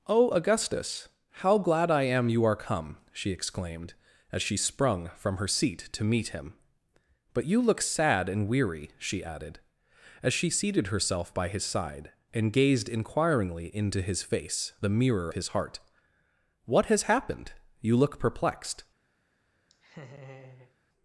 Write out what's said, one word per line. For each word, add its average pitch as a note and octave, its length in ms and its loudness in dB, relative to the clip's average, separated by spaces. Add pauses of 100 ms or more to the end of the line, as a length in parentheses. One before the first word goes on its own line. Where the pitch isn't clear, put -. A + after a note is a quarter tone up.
"Oh, A#3 220 6
Augustus, - 800 0 (200)
how G3+ 300 4
glad E3+ 320 2
I D3 120 4
am B2+ 260 2
you A#2 140 4
are A2 120 6
come!" D#2+ 420 -6 (160)
she - 160 -4
exclaimed, E2+ 640 -6 (380)
as F#2 100 -4
she G#2 160 -2
sprung F#2+ 580 0
from F#2+ 240 -4
her G2 100 -2
seat - 440 -2
to - 140 -4
meet A2 240 0
him; C#2+ 260 -12 (800)
"but B2 120 -2
you G#3 140 2
look A#3 220 2
sad G#2 480 2
and G2+ 180 0
weary," G2+ 500 -2
she - 240 -6
added, D#2 380 -12 (600)
as B2+ 100 2
she - 180 0
seated F#3+ 380 0
herself F#2+ 460 -2
by F2+ 160 -2
his G2 160 -4
side, D2+ 460 -6 (200)
and G#2+ 220 0
gazed C3 340 4
inquiringly A2 880 -2
into G2+ 260 0
his F2+ 200 -4
face, - 580 -4
the G#2 80 -2
mirror G#2 460 0
his F#2 140 -6
heart. - 320 -4 (840)
"What D#3 220 2
has G#3+ 160 2
happened? G#3+ 500 -2 (300)
you A2+ 160 4
look C#3 220 2
perplexed." - 680 -4 (2250)